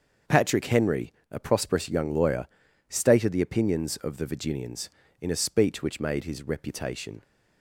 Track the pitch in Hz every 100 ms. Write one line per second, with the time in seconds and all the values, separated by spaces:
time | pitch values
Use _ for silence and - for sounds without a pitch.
0 | _ _ _ 151 - 110 - 120 107 69
1 | 60 _ _ - - 113 - 87 - 85
2 | 78 76 82 62 - _ _ _ _ -
3 | - 117 107 90 90 113 110 82 80 -
4 | 76 71 76 73 78 73 60 60 - _
5 | _ _ 87 82 - - 104 - 76 -
6 | 76 71 80 69 69 76 73 - 65 62
7 | 52 53 _ _ _ _